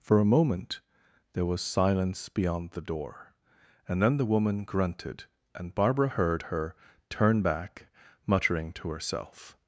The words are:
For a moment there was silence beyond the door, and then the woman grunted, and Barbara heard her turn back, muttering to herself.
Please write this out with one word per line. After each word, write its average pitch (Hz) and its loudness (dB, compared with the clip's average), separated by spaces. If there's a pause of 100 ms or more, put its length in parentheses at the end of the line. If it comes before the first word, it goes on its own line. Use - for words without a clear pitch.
For 107 4
a 104 4
moment 117 2 (520)
there 90 0
was 87 -2
silence 95 0
beyond 85 -2
the 85 -8
door, 76 -10 (520)
and 90 0
then 127 4
the 135 0
woman 107 0
grunted, 92 -4 (280)
and 87 -12
Barbara 135 2
heard 85 0
her 80 -6 (340)
turn 110 2
back, 85 -4 (380)
muttering 85 0
to - -8
herself. - -10 (100)